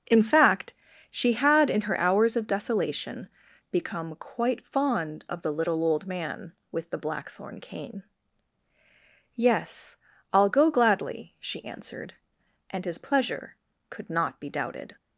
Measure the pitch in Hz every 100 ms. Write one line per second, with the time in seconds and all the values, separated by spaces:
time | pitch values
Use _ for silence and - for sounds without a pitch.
0 | - 226 220 311 240 185 - _ _ -
1 | _ - 240 226 277 302 285 214 208 185
2 | 180 196 226 226 220 202 - 220 151 147
3 | - - 190 _ _ _ _ 175 - 180
4 | 165 160 - - 233 254 _ 269 277 214
5 | 156 156 - 170 156 151 165 160 165 156
6 | 180 185 156 - 175 _ _ 180 - 156
7 | 156 156 - - 135 - - 175 - 196
8 | - _ _ _ _ _ _ _ _ _
9 | _ _ _ - 240 202 165 - - -
10 | _ _ _ 196 202 254 320 285 233 196
11 | 131 - 160 _ - - - - - -
12 | 180 _ _ _ _ _ _ 190 180 165
13 | - 277 - 160 - _ _ _ _ -
14 | - 165 147 - 139 147 117 - - -
15 | _